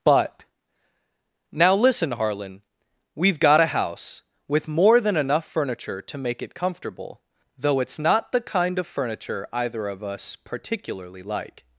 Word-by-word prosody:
"But" -, -, +3 dB, 1.1 s
"Now, 180 Hz, +4 st, +6 dB
listen, 200 Hz, -, +4 dB
Harlan. 100 Hz, -4 st, -4 dB, 0.5 s
We've 180 Hz, -1 st, +2 dB
got 150 Hz, +2 st, +7 dB
a 165 Hz, -, +3 dB
house, 85 Hz, -, -2 dB, 0.3 s
with 150 Hz, +2 st, 0 dB
more 185 Hz, +10 st, +6 dB
than 210 Hz, -7 st, +1 dB
enough 150 Hz, +2 st, +1 dB
furniture 130 Hz, -12 st, -4 dB
to 140 Hz, -, -7 dB
make 120 Hz, -3 st, -4 dB
it -, -, -9 dB
comfortable, 180 Hz, 0 st, -6 dB, 0.4 s
though 145 Hz, -2 st, +1 dB
it's 130 Hz, -, +2 dB
not 160 Hz, +9 st, +2 dB
the 250 Hz, -, +3 dB
kind 180 Hz, -5 st, -1 dB
of 180 Hz, -, -1 dB
furniture 125 Hz, -9 st, -5 dB
either 120 Hz, -3 st, -3 dB
of 100 Hz, 0 st, -8 dB
us 100 Hz, -1 st, -2 dB
particularly 90 Hz, 0 st, -8 dB
like. 105 Hz, -7 st, -8 dB
145 Hz, 150 wpm, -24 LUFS, 110-180 Hz, 1.1 s, got